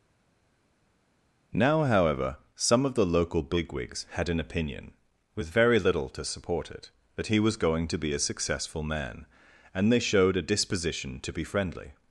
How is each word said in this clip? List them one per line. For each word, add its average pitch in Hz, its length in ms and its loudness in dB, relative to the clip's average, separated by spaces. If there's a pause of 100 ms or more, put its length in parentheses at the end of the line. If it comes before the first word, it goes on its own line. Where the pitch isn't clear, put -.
(1500)
Now, 151 280 4
however, 78 540 2 (180)
some 120 280 2
of 131 120 -2
the 110 100 4
local 85 380 2
bigwigs 73 680 -6
had 95 180 -4
an 82 100 0
opinion 78 520 -6 (440)
(with 92 140 -8
very 117 280 4
little 82 300 2
to - 160 -10
support - 460 -6
it) - 200 -18 (260)
that 104 100 -4
he 110 120 2
was 107 200 2
going 82 300 2
to 92 100 -2
be 76 160 -2
a 71 40 -2
successful - 640 -4
man, 73 440 -6 (480)
and 101 180 2
they 120 80 4
showed 92 380 4
a 87 40 0
disposition 82 760 -4
to - 120 -8
be 82 120 -6
friendly. 78 480 -4 (180)